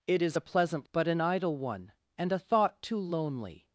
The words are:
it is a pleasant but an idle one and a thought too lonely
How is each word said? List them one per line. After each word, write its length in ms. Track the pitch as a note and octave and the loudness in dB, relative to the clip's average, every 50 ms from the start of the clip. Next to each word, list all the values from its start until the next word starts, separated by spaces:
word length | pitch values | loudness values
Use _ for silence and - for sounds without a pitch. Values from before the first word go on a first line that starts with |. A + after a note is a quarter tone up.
| _ | _
it 140 | - F3+ F3+ | 0 2 2
is 160 | E3+ E3+ D3+ | 2 2 0
a 60 | D#3+ | -2
pleasant 480 | - - - F#3 F3 E3 E3+ D3 B2+ _ - | -6 0 2 2 2 2 0 -6 -8 _ -2
but 140 | E3 D#3+ | 0 0
an 140 | E3+ E3 E3+ | 2 2 2
idle 360 | E3 E3+ F3+ F#3+ F#3 F3 D3+ | 2 2 0 0 0 -2 -2
one 360 | C#3 C3+ B2+ A2 F#2+ F2+ G2 _ _ _ _ _ | -2 -4 -6 -6 -6 -10 -16 _ _ _ _ _
and 160 | - F3 F3+ F#3+ | -4 -2 -2 -2
a 60 | F3+ | -2
thought 420 | - _ A#3 A3 G#3 F#3+ - _ | 0 _ 2 4 4 2 0 _
too 180 | - - A3+ G#3 | -8 -6 -4 -4
lonely 680 | F#3+ F3 E3+ D#3+ D#3 D3+ C3+ B2 A2 F#2 D#2 D#2+ _ _ | -2 -2 -2 -2 -2 -2 -4 -6 -8 -8 -12 -16 _ _